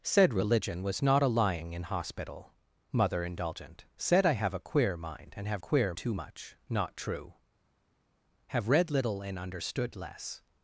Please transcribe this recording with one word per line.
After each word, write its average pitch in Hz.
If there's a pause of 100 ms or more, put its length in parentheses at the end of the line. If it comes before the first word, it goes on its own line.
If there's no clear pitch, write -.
Said 180
religion 107
was 98
not 139
a 139
lying 92
in 85
hospital. 85 (380)
Mother 95
indulgent. 82 (120)
Said 190
I 160
have 101
a 98
queer 110
mind 80
and 101
have 104
queer 98
too 117
much. - (140)
Not 104
true. 76 (1160)
Have 110
read 156
little 117
and 98
understood 92
less. - (220)